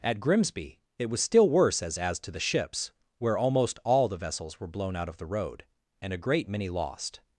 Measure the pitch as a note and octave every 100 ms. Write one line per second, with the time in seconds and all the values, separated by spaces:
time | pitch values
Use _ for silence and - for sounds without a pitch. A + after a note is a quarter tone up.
0 | A#2+ A2 A#2 G#3 F#3+ - D2 _ _ -
1 | A#2 A#2+ - A3+ G3+ D#3+ C3 - E2+ F2
2 | F2+ E2+ - E2 - D3+ D#2+ - - _
3 | _ _ A#2 G2+ B2+ C3 A#2+ - A2+ C3
4 | A#2+ F#2 E2 - D#2+ - F2+ G2 F#2+ F2+
5 | E2+ D#2 D#2+ G#2 E2 A#1 - _ _ _
6 | G2 F#2 G#2 D#3+ F#2 G#2 F#2+ F2 D2 -
7 | - - _